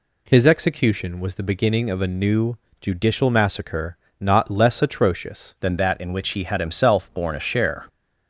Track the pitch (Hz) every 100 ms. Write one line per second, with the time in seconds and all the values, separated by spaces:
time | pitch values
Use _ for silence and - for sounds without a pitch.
0 | _ _ _ 127 131 165 170 - 117 104
1 | 90 90 92 - 98 98 107 113 120 92
2 | 92 92 101 110 113 117 _ _ - 90
3 | 110 - 131 117 101 - - 80 82 -
4 | _ _ 98 101 - 101 117 - 147 -
5 | 104 90 - - - _ 95 90 92 -
6 | 87 92 - 101 90 98 82 - 127 101
7 | - 90 85 73 - 127 92 - - _
8 | _ _